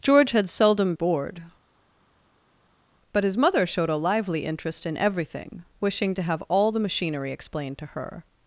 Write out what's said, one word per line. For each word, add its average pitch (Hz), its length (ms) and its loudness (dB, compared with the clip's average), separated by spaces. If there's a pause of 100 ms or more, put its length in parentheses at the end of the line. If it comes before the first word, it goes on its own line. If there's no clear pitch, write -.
George 277 300 6
had 208 180 2
seldom 202 460 2
bored, 170 500 -2 (1700)
but 202 120 2
his 196 120 0
mother 269 300 4
showed 160 240 -2
a 156 60 2
lively 180 480 0
interest 156 420 -4
in 160 100 -4
everything, 180 680 -4 (160)
wishing 196 340 0
to 185 80 -4
have 165 200 -2
all 202 280 2
the 220 80 -2
machinery 156 540 -4
explained 139 460 -8
to 147 80 -12
her. 147 360 -10 (240)